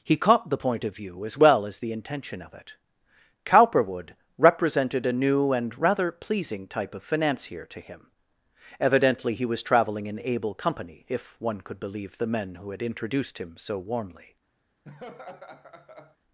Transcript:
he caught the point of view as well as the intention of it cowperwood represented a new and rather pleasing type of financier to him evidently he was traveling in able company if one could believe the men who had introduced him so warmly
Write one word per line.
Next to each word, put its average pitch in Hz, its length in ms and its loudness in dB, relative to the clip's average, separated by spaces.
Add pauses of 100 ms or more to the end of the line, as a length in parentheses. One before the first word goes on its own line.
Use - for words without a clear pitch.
he 156 140 2
caught 214 320 4
the 135 80 0
point 123 280 -2
of 104 120 -4
view 92 300 -12
as 110 120 -4
well 139 280 6
as 104 140 -8
the 113 120 -6
intention 113 500 -10
of 82 120 -16
it - 220 -20 (720)
cowperwood 120 720 4 (220)
represented 143 680 6
a 123 80 2
new 139 380 2
and 120 260 -2
rather 175 340 2
pleasing 123 560 -4
type 104 280 -6
of 98 80 -10
financier 139 640 -2
to - 160 -16
him - 260 -18 (720)
evidently 131 540 2
he 110 120 -4
was 113 180 -2
traveling 104 440 2
in 107 120 -8
able 110 340 -4
company 92 540 -6
if - 340 -6
one 110 200 -4
could 101 180 -12
believe 101 380 -10
the 117 100 -2
men 104 280 -4
who 101 160 -12
had 95 100 -10
introduced 117 580 -4
him 85 180 -12
so 104 200 -6
warmly 98 580 -8 (2000)